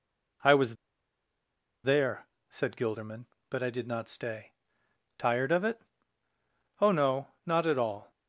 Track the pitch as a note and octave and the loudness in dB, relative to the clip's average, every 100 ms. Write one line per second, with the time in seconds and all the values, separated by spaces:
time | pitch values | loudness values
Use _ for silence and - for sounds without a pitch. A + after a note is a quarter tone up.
0 | _ _ _ _ C#3+ C#3+ B2 A2+ _ _ | _ _ _ _ 4 6 4 -4 _ _
1 | _ _ _ _ _ _ _ _ B2+ D3 | _ _ _ _ _ _ _ _ 0 2
2 | C3 G2+ - _ _ - C3 - A#2 A2 | 0 -4 -14 _ _ -6 -6 -2 -4 -4
3 | G#2+ A2+ B2 _ _ C3 B2 A#2+ A#2+ A#2 | -10 -14 -16 _ _ -6 -4 -6 -6 -6
4 | A2 - A#2+ A2 - _ _ _ _ _ | -6 -8 -8 -8 -14 _ _ _ _ _
5 | _ - B2 A#2+ C3+ F3 G#3 A3+ _ _ | _ -4 -2 0 0 0 -2 -6 _ _
6 | _ _ _ _ _ _ _ _ G#3 E3 | _ _ _ _ _ _ _ _ 2 4
7 | C#3 C3 C3 _ - E3 E3 C3 A2+ G2+ | 2 0 -6 _ -2 0 2 0 0 -4
8 | - _ | -14 _